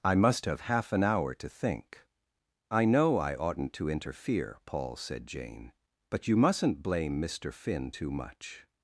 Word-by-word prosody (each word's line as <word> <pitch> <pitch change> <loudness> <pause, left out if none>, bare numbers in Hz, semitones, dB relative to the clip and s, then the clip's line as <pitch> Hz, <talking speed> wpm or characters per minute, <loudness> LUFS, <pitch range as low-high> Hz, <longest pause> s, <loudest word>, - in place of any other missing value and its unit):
I 95 0 +4
must 115 +6 +6
have - - -2
half 115 -2 0
an 100 -1 +4
hour 105 -3 +2
to - - -10
think." - - -5 0.6
"I 110 +1 +5
know 150 +8 +6
I 70 -1 -1
oughtn't 70 -1 -3
to 75 - -3
interfere, 75 0 -3
Paul," 65 -2 -5
said - - -8
Jane, - - -11 0.4
"but - - -4
you 110 -1 +5
mustn't 185 +11 +4
blame 80 -6 -1
Mister 80 +2 -4
Finn 65 -1 -5
too 70 - -6
much. 70 - -9
95 Hz, 170 wpm, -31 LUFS, 70-115 Hz, 0.6 s, must